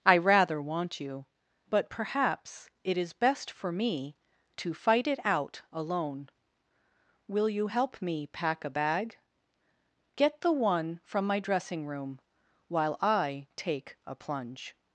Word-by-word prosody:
I 190 -1 +11
rather 180 -4 +6
want 165 +4 -4
you 135 -1 -8 0.5
but 210 -1 +3
perhaps 265 +5 -1
it 185 -1 0
is 175 -2 -2
best 255 +3 +2
for 185 - -5
me 155 - -2 0.4
to 170 - -3
fight 225 - +4
it 280 -2 +1
out 185 -9 0
alone. 155 -4 -4 1.0
Will 210 +2 +2
you 210 0 0
help 240 +4 -1
me 160 -5 -3
pack 160 0 -2
a 150 - -4
bag? 155 - 0 1.0
Get 295 +1 +3
the 345 -1 +4
one 175 - +1
from 200 +1 -1
my 200 0 +2
dressing 185 -5 -2
room 135 -2 -8 0.5
while 155 -3 0
I 145 -10 +2
take 150 -6 -5
a - - -9
plunge." 130 -2 -8
175 Hz, 140 wpm, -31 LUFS, 150-210 Hz, 1.0 s, I